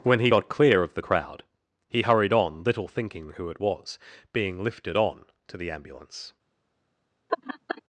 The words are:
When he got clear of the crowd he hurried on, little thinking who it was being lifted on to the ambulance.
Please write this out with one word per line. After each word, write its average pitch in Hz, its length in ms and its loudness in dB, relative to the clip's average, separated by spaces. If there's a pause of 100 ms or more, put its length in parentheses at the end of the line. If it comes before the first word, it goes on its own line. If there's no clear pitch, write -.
When 123 160 4
he 120 120 4
got 110 180 4
clear 120 360 4
of 82 100 -4
the 85 100 -8
crowd - 420 -4 (460)
he 117 140 -2
hurried 107 300 4
on, 85 300 0
little 107 240 -2
thinking 90 500 -10
who 87 120 -8
it 82 100 -12
was - 400 -4 (320)
being 95 320 -4
lifted 113 360 -4
on 101 260 0 (240)
to - 100 -16
the 87 140 -8
ambulance. 71 600 -16 (1700)